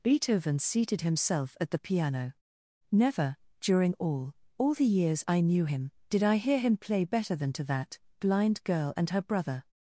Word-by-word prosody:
"Beethoven 225 - +2
seated 225 - +2
himself 160 -3 +1
at 170 - -2
the 170 - -2
piano. 145 -8 -2 0.6
Never, 205 - +2 0.2
during 185 -2 +3
all 140 -4 -4 0.2
all 270 +5 +2
the 275 -7 +3
years 165 -5 +1
I 175 0 +3
knew 170 0 +3
him, 140 -3 -4 0.2
did 205 -1 +2
I 210 +1 +5
hear 270 +6 +2
him 245 -4 +2
play 200 -2 -1
better 210 0 -2
than 140 -3 -3
to 150 - -5
that 135 -2 -4 0.2
blind 205 +2 +2
girl 155 -6 -1
and 170 -1 0
her 195 +3 -1
brother. 170 -10 -3
180 Hz, 175 wpm, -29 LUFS, 150-210 Hz, 0.6 s, I